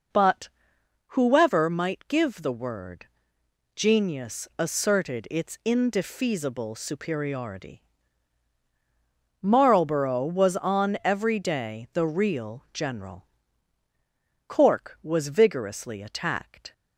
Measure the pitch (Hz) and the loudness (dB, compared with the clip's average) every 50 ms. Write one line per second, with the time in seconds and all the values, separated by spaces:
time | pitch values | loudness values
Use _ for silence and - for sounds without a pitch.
0 | _ _ _ 208 196 190 180 _ - - _ _ _ _ _ _ _ _ _ _ | _ _ _ 4 4 4 4 _ -8 -20 _ _ _ _ _ _ _ _ _ _
1 | _ _ - 262 247 240 254 294 339 302 - 165 156 165 170 170 175 185 190 _ | _ _ 0 2 4 6 6 6 6 6 4 2 2 2 0 -2 -2 -4 -4 _
2 | - _ 277 311 330 277 - - 156 139 123 110 123 123 113 101 90 90 87 85 | -8 _ 0 0 0 0 -2 -4 -4 -4 -4 -4 -6 -8 -8 -8 -10 -12 -14 -16
3 | - _ _ _ _ _ _ _ _ _ _ _ _ _ _ - - 214 220 220 | -20 _ _ _ _ _ _ _ _ _ _ _ _ _ _ -2 2 2 4 4
4 | 202 185 139 135 123 110 - - - - _ - 165 160 - - - 214 208 196 | 2 -2 -4 -6 -10 -10 -12 -12 -14 -12 _ -4 -4 -2 -2 -2 0 2 2 2
5 | 175 - 127 117 101 - - 165 160 - - _ _ 226 240 247 247 247 - 202 | 0 -2 -6 -8 -6 -6 -6 -6 -6 -6 -12 _ _ -2 0 2 0 0 0 -2
6 | 160 - - - 262 247 220 175 147 135 117 127 117 110 113 - - - 151 - | -4 -4 -6 -4 -2 -2 -2 -2 -4 -6 -4 -4 -8 -8 -8 -10 -8 -10 -10 -8
7 | - - 160 151 147 143 139 127 123 110 95 95 - 71 - - _ _ _ _ | -6 -6 -4 -4 -4 -4 -6 -6 -8 -8 -10 -12 -14 -18 -20 -20 _ _ _ _
8 | _ _ _ _ _ _ _ _ _ _ _ _ _ _ _ _ _ _ _ _ | _ _ _ _ _ _ _ _ _ _ _ _ _ _ _ _ _ _ _ _
9 | _ _ _ _ _ _ _ _ - 190 226 262 277 262 220 185 165 143 151 143 | _ _ _ _ _ _ _ _ 0 4 4 6 6 6 6 4 4 2 0 0
10 | 139 135 127 123 131 156 175 190 190 190 175 190 - 185 196 196 196 202 202 - | 0 0 0 -2 -2 -2 2 4 4 4 2 0 -2 0 0 2 0 0 -2 0
11 | - 180 202 202 214 226 226 214 180 190 160 135 117 110 110 110 120 - _ 175 | 0 0 0 2 0 -2 -2 0 -2 -2 -2 -2 -4 -6 -8 -12 -14 -6 _ -2
12 | 165 160 151 180 214 208 170 127 110 107 110 131 _ _ _ - 160 139 123 107 | -2 0 0 0 0 0 0 -4 -6 -8 -12 -14 _ _ _ -6 -6 -6 -6 -8
13 | 95 95 95 - _ _ _ _ _ _ _ _ _ _ _ _ _ _ _ _ | -10 -12 -14 -16 _ _ _ _ _ _ _ _ _ _ _ _ _ _ _ _
14 | _ _ _ _ _ _ _ _ _ _ - - 294 226 135 - _ - - _ | _ _ _ _ _ _ _ _ _ _ 4 6 6 6 6 2 _ -18 -20 _
15 | - 156 165 165 143 147 143 190 226 220 - 139 107 98 104 - - 127 110 98 | -6 -2 -2 -2 -2 -2 4 4 4 4 4 -2 -6 -6 -8 -10 -10 -10 -10 -10
16 | 101 107 - - - 165 135 - - _ _ _ _ - _ _ _ _ _ | -12 -12 -12 -6 -4 -4 -4 -4 -8 _ _ _ _ -20 _ _ _ _ _